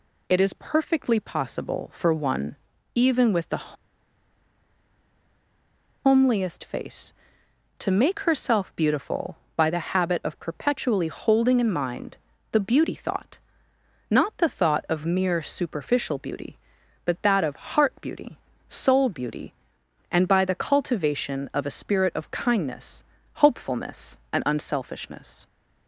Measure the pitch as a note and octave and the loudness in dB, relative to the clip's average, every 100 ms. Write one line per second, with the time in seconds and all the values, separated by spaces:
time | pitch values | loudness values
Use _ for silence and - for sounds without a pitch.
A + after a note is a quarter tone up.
0 | _ _ _ F3+ F#3+ - - D#4+ - E4 | _ _ _ 2 2 -2 -2 -2 0 -2
1 | - A3+ - D#3 C3 - - - - - | 0 -2 0 -4 -4 -6 -4 -6 -6 -2
2 | E3 D#3+ C#3+ C3 - - _ _ _ - | 0 2 0 -2 -4 -10 _ _ _ 0
3 | B3+ B3 A#3+ F3 - D3+ - - _ _ | 2 4 2 2 -2 -6 -8 -20 _ _
4 | _ _ _ _ _ _ _ _ _ _ | _ _ _ _ _ _ _ _ _ _
5 | _ _ _ _ _ _ _ _ _ _ | _ _ _ _ _ _ _ _ _ _
6 | C4+ C4+ C4 G#3+ F3+ - - - - - | 4 6 4 2 -2 -6 -8 -8 -6 -12
7 | - _ _ _ _ _ _ _ - F#3+ | -16 _ _ _ _ _ _ _ 0 2
8 | C#4+ - - D#4 - G#3+ - - D3+ D3 | 2 2 -2 -2 2 0 0 -2 0 0
9 | - - - - _ - D#3+ E3+ - F#3+ | -4 -6 -6 -10 _ 0 0 0 -2 -2
10 | E3+ - D#3 - - - - C#4+ - G3+ | 0 -2 -4 -6 -10 -4 -2 -2 0 0
11 | D#3+ - - A3 A#3 B3 A#3 D#3+ B2+ B2 | -2 -2 2 4 4 2 2 0 -2 -6
12 | - - _ _ _ G#3+ G3 B3+ D#4+ - | -10 -16 _ _ _ -2 2 2 2 -2
13 | - - - - _ _ _ _ _ _ | -4 -6 -8 -20 _ _ _ _ _ _
14 | _ A3 G4 - D#4+ - E3 D3+ - D#3 | _ 2 2 0 -2 2 0 0 -2 -4
15 | D#3+ F3+ F#3 E3+ - - E3+ D3 - B3 | -2 0 0 -2 -4 -6 -4 -4 0 -2
16 | - C#3 - - - - _ _ _ _ | 0 -6 -6 -10 -12 -14 _ _ _ _
17 | - F3 G#3 G3 D#3+ - - - D4 - | -4 0 2 2 0 -4 -2 2 2 0
18 | - - - D3+ _ _ _ - - C4 | -10 -10 -12 -16 _ _ _ -2 2 4
19 | C4 D#3 B2 - - _ _ _ _ _ | 2 -2 -8 -8 -12 _ _ _ _ _
20 | _ F3 F3+ F#3+ F#3+ F3+ - C#4+ - G#3+ | _ 0 4 2 2 -4 2 0 2 0
21 | D#3 D3 - C3+ C#3 D3 C#3 - - G3 | 0 -2 -4 -6 -4 -4 -4 -8 -2 0
22 | F#3 - - - B3 A#3 C#3+ - - - | 0 -2 -8 -4 0 0 -2 -6 -12 -14
23 | _ _ _ - D4 - - A#2+ - - | _ _ _ 4 4 4 -6 -4 -6 -10
24 | - - _ D#3 - D3+ - C#3+ - - | -16 -16 _ -2 0 -2 -2 -4 -4 -12
25 | - D3+ - - - _ _ _ | -10 -14 -16 -20 -20 _ _ _